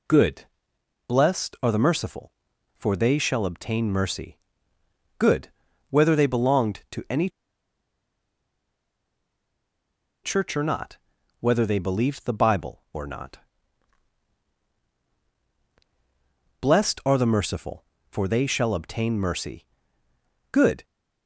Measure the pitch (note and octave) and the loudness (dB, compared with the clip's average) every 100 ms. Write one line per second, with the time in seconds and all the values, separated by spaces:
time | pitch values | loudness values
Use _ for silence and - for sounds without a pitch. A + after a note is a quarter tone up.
0 | _ D3+ F2 - - _ _ _ _ _ | _ 4 4 -2 -20 _ _ _ _ _
1 | - B2 D#3 F#3 - - B2 G#2+ C#3 E3 | -2 2 2 0 -10 -4 -2 2 0 0
2 | - - - _ _ _ _ _ A2 F#2+ | -6 -12 -18 _ _ _ _ _ -4 0
3 | A#2 D3 - B2+ F#2+ F2 - A2+ A2+ F#2+ | 0 0 -2 -2 -2 -6 -6 -2 0 0
4 | F#2+ - C#2+ - _ _ _ _ _ _ | -2 -6 -12 -18 _ _ _ _ _ _
5 | _ _ G#3+ D#2 - _ _ _ _ C#3 | _ _ 2 2 -2 _ _ _ _ 2
6 | D#3 D3+ C#3+ B2 B2+ C#3 A2 G2 _ - | 4 4 2 2 2 2 0 -4 _ -12
7 | - C3+ F3+ _ _ _ _ _ _ _ | -6 -4 -4 _ _ _ _ _ _ _
8 | _ _ _ _ _ _ _ _ _ _ | _ _ _ _ _ _ _ _ _ _
9 | _ _ _ _ _ _ _ _ _ _ | _ _ _ _ _ _ _ _ _ _
10 | _ _ - G3 F#3 D3 D3+ A#2+ - - | _ _ -4 -4 -2 -4 -2 -4 -8 -16
11 | _ _ _ _ A#2 A#2+ G#2+ G2+ F2+ F#2+ | _ _ _ _ 0 2 2 0 0 0
12 | B2+ C#3 - A2 A2+ G2 C2 - _ D#2 | -2 -2 -8 0 2 2 -4 -14 _ -10
13 | C#2+ C2 C2 - _ _ _ _ _ _ | -8 -10 -12 -18 _ _ _ _ _ _
14 | _ _ _ _ _ _ _ _ _ _ | _ _ _ _ _ _ _ _ _ _
15 | _ _ _ _ _ _ _ _ _ _ | _ _ _ _ _ _ _ _ _ _
16 | _ _ _ _ _ _ B2+ F3 G#3+ - | _ _ _ _ _ _ 2 4 2 -4
17 | C3+ C3+ A#2+ G#2+ - E2+ - - _ _ | 0 2 4 2 0 -6 -8 -14 _ _
18 | _ - F#2+ A2+ C3+ - A#2 F#2 - - | _ -4 -2 0 -2 -2 -2 -2 -6 -4
19 | A2+ A2 F#2+ E2 - A#1 _ _ _ _ | -2 0 -2 -4 -8 -14 _ _ _ _
20 | _ _ _ _ _ C#4 C4+ - - _ | _ _ _ _ _ 2 2 2 -12 _
21 | _ _ | _ _